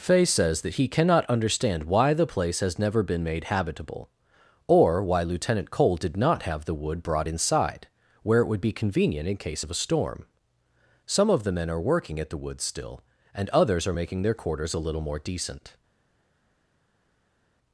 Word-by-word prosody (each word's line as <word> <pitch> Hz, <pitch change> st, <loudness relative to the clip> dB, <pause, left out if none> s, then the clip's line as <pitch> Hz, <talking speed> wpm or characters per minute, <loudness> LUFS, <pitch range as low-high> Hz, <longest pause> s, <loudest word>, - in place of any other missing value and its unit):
Faye 180 Hz, 0 st, +5 dB
says 80 Hz, -, +2 dB
that -, -, -5 dB
he 135 Hz, -2 st, +2 dB
cannot 160 Hz, +2 st, +4 dB
understand 110 Hz, -8 st, +1 dB
why 125 Hz, -, +4 dB
the 170 Hz, +1 st, +3 dB
place 85 Hz, -, -2 dB
has 95 Hz, 0 st, -2 dB
never 105 Hz, +1 st, +1 dB
been 85 Hz, -2 st, -3 dB
made 80 Hz, 0 st, -4 dB
habitable, 95 Hz, -7 st, -5 dB, 0.6 s
or 95 Hz, -, +6 dB
why 90 Hz, -2 st, +1 dB
Lieutenant 85 Hz, 0 st, -2 dB
Cole 90 Hz, -, +3 dB
did 80 Hz, -, -5 dB
not -, -, +2 dB
have 75 Hz, -2 st, -6 dB
the 85 Hz, -, -3 dB
wood 80 Hz, +2 st, -6 dB
brought 80 Hz, -1 st, -1 dB
inside, 80 Hz, 0 st, 0 dB, 0.3 s
where 110 Hz, +3 st, +4 dB
it 120 Hz, -, +3 dB
would 110 Hz, -3 st, -2 dB
be 110 Hz, -, 0 dB
convenient 95 Hz, -7 st, -1 dB
in 100 Hz, -, -2 dB
case 100 Hz, -, -6 dB
of -, -, -12 dB
a -, -, -1 dB
storm. -, -, -2 dB, 0.8 s
Some 200 Hz, +2 st, +4 dB
of 110 Hz, -, +2 dB
the 100 Hz, -, 0 dB
men 85 Hz, -2 st, -3 dB
are 80 Hz, 0 st, -3 dB
working 80 Hz, -, -1 dB
at 80 Hz, -, -6 dB
the 85 Hz, -, -8 dB
wood 70 Hz, -2 st, -10 dB
still, -, -, -6 dB, 0.3 s
and 100 Hz, 0 st, -5 dB
others 90 Hz, -4 st, +3 dB
are 95 Hz, -, -1 dB
making 85 Hz, +2 st, -4 dB
their 115 Hz, +2 st, +1 dB
quarters' 80 Hz, -4 st, -5 dB
a 80 Hz, -, -2 dB
little 80 Hz, 0 st, -4 dB
more 75 Hz, 0 st, -6 dB
decent. 90 Hz, +1 st, -8 dB
90 Hz, 185 wpm, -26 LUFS, 80-105 Hz, 0.8 s, or